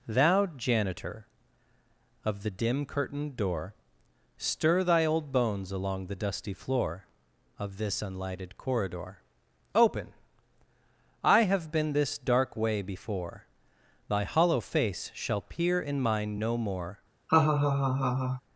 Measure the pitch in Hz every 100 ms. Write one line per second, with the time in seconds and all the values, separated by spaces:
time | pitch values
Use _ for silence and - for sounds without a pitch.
0 | - 113 156 190 196 143 131 113 98 87
1 | 92 110 - _ _ _ _ _ _ _
2 | _ _ 110 101 104 92 113 135 143 143
3 | 139 143 151 123 98 82 90 - _ _
4 | _ _ _ _ - - 156 175 175 165
5 | 160 160 147 131 117 101 92 95 98 95
6 | 92 95 101 - - 95 - 131 87 90
7 | - _ _ _ _ - 101 98 107 -
8 | 101 95 92 90 92 - - 123 95 87
9 | 90 95 _ _ _ _ _ 208 233 107
10 | 90 - _ _ _ _ _ _ _ _
11 | _ _ 147 208 196 190 160 156 156 143
12 | 143 - - 123 131 113 110 107 95 92
13 | - 98 87 98 _ _ _ _ _ _
14 | - 104 98 156 175 139 - 160 113 90
15 | - - - 107 - - 170 180 143 143
16 | 123 107 107 104 110 120 107 92 87 98
17 | _ _ - 165 147 143 143 139 135 135
18 | 131 131 131 131 _